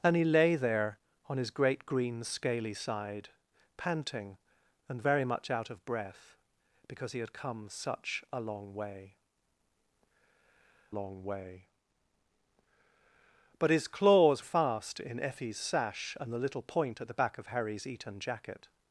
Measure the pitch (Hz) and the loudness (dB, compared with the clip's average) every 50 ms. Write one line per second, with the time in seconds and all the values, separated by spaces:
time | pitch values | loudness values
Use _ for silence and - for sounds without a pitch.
0 | - 175 170 170 165 160 156 160 160 170 170 147 127 117 110 107 107 107 101 _ | 6 6 6 6 4 6 8 8 8 8 6 4 2 2 2 2 2 0 -2 _
1 | _ _ _ _ _ - 143 131 123 110 _ - 139 131 135 - - - 139 127 | _ _ _ _ _ -6 -4 -4 -4 -4 _ 2 4 4 4 0 -4 -2 0 0
2 | 123 120 120 117 117 - - - - 131 120 120 110 110 104 - - - 110 104 | 0 0 -4 -6 -8 -8 -8 -4 -2 -2 -2 0 -2 -4 -6 -6 -6 -6 -4 -4
3 | 104 104 104 104 101 - _ _ _ _ _ _ _ _ _ - - 175 170 160 | -6 -6 -8 -10 -12 -14 _ _ _ _ _ _ _ _ _ -6 -4 -2 -2 -2
4 | 143 - - 117 101 101 95 _ _ _ _ _ _ _ _ _ _ - 135 120 | -4 -6 -8 -8 -10 -10 -14 _ _ _ _ _ _ _ _ _ _ -10 -10 -2
5 | 107 143 143 139 135 123 120 - - - 131 113 113 - 120 95 _ - 120 113 | 2 2 2 4 2 0 -2 -4 -2 -4 -4 -4 -4 -8 -14 -14 _ -4 -4 -4
6 | 104 95 95 - - - - _ _ _ _ _ _ _ _ _ _ - 104 - | -4 -8 -12 -18 -20 -20 -20 _ _ _ _ _ _ _ _ _ _ -18 -12 -10
7 | 131 113 - 123 113 110 - - - 135 117 110 107 101 - - - 147 120 - | -10 -8 -6 -6 -8 -8 -10 -8 -8 -8 -6 -8 -10 -12 -12 -8 -4 -4 -4 -4
8 | - - - - - _ - 123 113 107 107 101 101 101 98 104 104 101 98 95 | -6 -8 -8 -8 -8 _ -8 -8 -6 -6 -8 -8 -10 -10 -8 -8 -8 -8 -8 -14
9 | 95 95 95 _ _ _ _ _ _ _ _ _ _ _ _ _ _ _ _ _ | -16 -20 _ _ _ _ _ _ _ _ _ _ _ _ _ _ _ _ _ _
10 | _ _ _ _ _ _ _ _ _ _ _ _ _ _ _ _ _ _ 104 104 | _ _ _ _ _ _ _ _ _ _ _ _ _ _ _ _ _ _ -6 -6
11 | 98 95 98 95 92 101 101 98 95 92 92 92 92 _ _ _ _ _ _ _ | -6 -6 -10 -10 -6 -6 -6 -6 -8 -12 -14 -18 -20 _ _ _ _ _ _ _
12 | _ _ _ _ _ _ _ _ _ _ _ _ _ _ _ _ _ _ _ _ | _ _ _ _ _ _ _ _ _ _ _ _ _ _ _ _ _ _ _ _
13 | _ _ _ _ _ _ _ _ _ _ _ _ 165 151 160 156 - - - - | _ _ _ _ _ _ _ _ _ _ _ _ 4 6 6 4 2 -2 -4 4
14 | 196 202 202 190 170 151 139 - - - - 170 156 131 113 110 - - - - | 8 8 10 10 10 8 8 4 -2 0 2 2 4 4 2 -2 -4 -8 -10 -8
15 | - - 117 127 135 135 - - 127 113 104 - - - - 156 120 107 98 - | -8 -8 -6 -4 -6 -6 -6 -6 -8 -6 -6 -6 -6 -2 0 0 0 0 -4 -6
16 | - - - - 120 113 117 120 131 135 - 131 117 - - 175 151 127 110 - | -8 -8 -8 -8 -6 -4 -2 -2 -2 -2 -4 -6 -10 -2 0 0 0 0 -2 -8
17 | 123 113 120 - 131 113 - - 104 - 113 123 113 107 107 101 - 135 123 - | -10 -8 0 0 0 0 0 -8 -12 -4 -2 -2 -2 -2 -4 -6 -8 -10 -10 -10
18 | - 113 101 101 - 123 120 110 - - 98 - - _ _ _ _ _ | -10 -12 -10 -6 -6 -6 -6 -6 -8 -12 -12 -12 -16 _ _ _ _ _